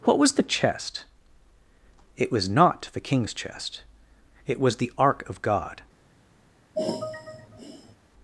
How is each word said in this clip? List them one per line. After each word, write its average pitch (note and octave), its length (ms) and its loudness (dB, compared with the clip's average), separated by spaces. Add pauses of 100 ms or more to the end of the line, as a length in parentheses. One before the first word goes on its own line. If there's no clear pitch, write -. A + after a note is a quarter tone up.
What - 140 6
was C#4+ 160 4
the - 100 2
chest? - 640 -2 (1120)
It - 140 0
was F#2+ 180 0
not D3 440 4
the - 60 -8
king's B2 340 -2
chest; - 500 -12 (640)
it B2+ 120 -2
was B2+ 180 2
the A#2+ 200 -4
ark C3+ 320 2
of - 120 -10
God. - 420 -2 (2500)